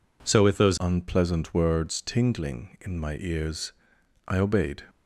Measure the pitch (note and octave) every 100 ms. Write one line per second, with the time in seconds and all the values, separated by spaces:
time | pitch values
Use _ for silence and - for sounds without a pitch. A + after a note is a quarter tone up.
0 | _ _ - A2+ G2+ F#2+ G2+ E2+ F2+ F2+
1 | - F#2 F2 E2+ D#2+ F2 E2 E2 D#2+ -
2 | - A#2+ B2 A2 D2 B1 - - G2 E2+
3 | D#2 D2+ F2+ E2 D#2 D2+ - _ _ _
4 | _ _ - F#2 G2+ G#2 D2 C#2+ - _